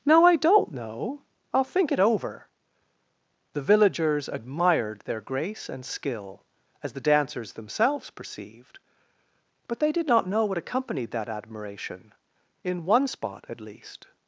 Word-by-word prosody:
'No 320 Hz, +3 st, +8 dB
I 355 Hz, -1 st, +9 dB
don't 330 Hz, -, +4 dB
know. 125 Hz, -, -6 dB, 0.3 s
I'll 265 Hz, -, +4 dB
think 355 Hz, +4 st, 0 dB
it -, -, +1 dB
over.' 210 Hz, +2 st, +1 dB, 1.1 s
The 145 Hz, -, -3 dB
villagers 160 Hz, -5 st, +3 dB
admired 130 Hz, -, 0 dB
their 110 Hz, -, -3 dB
grace 135 Hz, -, -5 dB
and 130 Hz, -1 st, -9 dB
skill, 110 Hz, -9 st, -6 dB, 0.4 s
as -, -, -6 dB
the -, -, -8 dB
dancers 150 Hz, -6 st, +1 dB
themselves 115 Hz, -, -1 dB
perceived; 390 Hz, -, -13 dB, 0.9 s
but 235 Hz, -, -5 dB
they 300 Hz, 0 st, +3 dB
did 335 Hz, +1 st, -2 dB
not 230 Hz, -7 st, +4 dB
know 215 Hz, +4 st, +2 dB
what 195 Hz, -3 st, -2 dB
accompanied 170 Hz, -, -4 dB
that 110 Hz, -3 st, -4 dB
admiration 105 Hz, -2 st, -9 dB, 0.5 s
in 180 Hz, -2 st, -4 dB
one 240 Hz, +9 st, +4 dB
spot, 270 Hz, -, -6 dB
at -, -, -9 dB
least. -, -, -14 dB
170 Hz, 145 wpm, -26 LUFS, -, 1.1 s, I